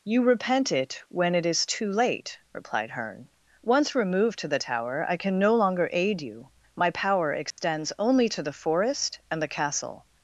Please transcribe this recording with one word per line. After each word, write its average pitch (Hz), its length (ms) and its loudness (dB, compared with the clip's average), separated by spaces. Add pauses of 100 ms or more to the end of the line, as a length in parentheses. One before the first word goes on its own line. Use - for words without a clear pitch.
"You 233 200 2
repent 254 480 4
it 131 380 -2
when 175 260 2
it 170 100 2
is 165 180 2
too - 280 -2
late," 208 480 0 (140)
replied 113 360 -4
Herne. 113 400 -8 (320)
"Once 269 320 2
removed 202 460 0
to 170 80 -8
the 147 100 0
Tower 123 500 -2
I 175 120 -2
can 190 200 -2
no 202 180 4
longer 185 360 2
aid 180 300 0
you. 117 260 -12 (260)
My 175 180 0
power 175 420 0
extends 156 680 -4
only 240 300 4
to - 120 -6
the 143 120 -4
forest 196 680 -2 (100)
and 165 120 -2
the 156 80 -2
castle." - 560 -4 (180)